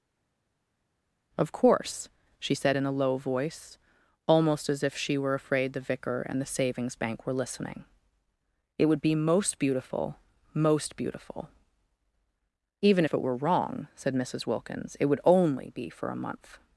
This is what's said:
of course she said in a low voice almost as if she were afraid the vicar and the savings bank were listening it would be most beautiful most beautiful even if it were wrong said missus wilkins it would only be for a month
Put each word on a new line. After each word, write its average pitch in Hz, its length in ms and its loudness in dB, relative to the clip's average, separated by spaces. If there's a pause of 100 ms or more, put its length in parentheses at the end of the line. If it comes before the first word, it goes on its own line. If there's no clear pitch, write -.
(1400)
of - 140 -2
course - 560 2 (300)
she - 160 -2
said 139 220 2
in 139 100 0
a 139 60 0
low 135 260 0
voice 135 640 -6 (480)
almost 160 420 4
as 143 140 -2
if 139 140 -2
she 143 200 -2
were 135 180 0
afraid 135 380 -2
the 135 80 -6
vicar 127 420 -4
and - 180 -4
the 135 60 -6
savings 123 500 -2
bank 113 280 -6
were 135 80 -4
listening - 520 -6 (920)
it 151 80 4
would 156 140 2
be 156 140 2
most 160 440 2
beautiful - 600 -2 (340)
most 156 440 2
beautiful - 520 -8 (1300)
even 190 240 6
if 147 100 2
it - 100 0
were 127 140 0
wrong 147 580 0
said 135 200 -4
missus 123 320 -4
wilkins - 540 -6
it 143 60 2
would 143 180 2
only 165 460 4
be - 200 -10
for - 180 -10
a 123 80 -8
month - 420 -10 (200)